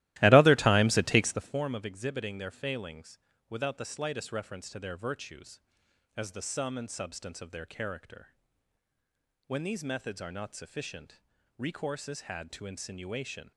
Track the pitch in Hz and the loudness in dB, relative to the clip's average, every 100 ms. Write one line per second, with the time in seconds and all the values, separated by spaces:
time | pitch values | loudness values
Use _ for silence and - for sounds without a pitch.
0 | _ - 104 135 156 139 117 104 110 113 | _ 6 12 12 12 8 8 8 6 4
1 | 87 117 - - - 139 147 120 104 95 | 6 4 4 -6 -6 -6 -4 -6 -10 -8
2 | 127 135 107 98 95 - 139 131 92 80 | -8 -6 -8 -8 -10 -8 -6 -6 -8 -12
3 | - - _ _ _ 113 139 - 120 - | -18 -20 _ _ _ -6 -6 -6 -12 -8
4 | 151 127 - 110 - 95 - 104 95 90 | -6 -6 -6 -8 -8 -14 -12 -12 -10 -8
5 | 117 139 - 73 - - _ _ _ _ | -8 -8 -12 -16 -20 -20 _ _ _ _
6 | _ - 107 95 - - 131 127 117 - | _ -10 -10 -8 -8 -6 -6 -6 -10 -10
7 | 90 - 95 85 87 85 82 - 107 85 | -10 -10 -14 -14 -14 -12 -14 -8 -8 -8
8 | - - - _ _ _ _ _ _ _ | -14 -20 -20 _ _ _ _ _ _ _
9 | _ _ _ _ _ 135 170 214 135 131 | _ _ _ _ _ -6 -4 -6 -6 -6
10 | 120 98 90 92 104 - - - - 87 | -8 -10 -10 -8 -10 -12 -12 -12 -10 -14
11 | 76 - _ _ _ - 135 - 151 143 | -18 -20 _ _ _ -10 -8 -6 -8 -6
12 | - 139 - 85 82 - 101 95 - 92 | -10 -12 -10 -10 -10 -12 -12 -10 -12 -12
13 | 90 120 135 - 78 | -8 -8 -8 -12 -16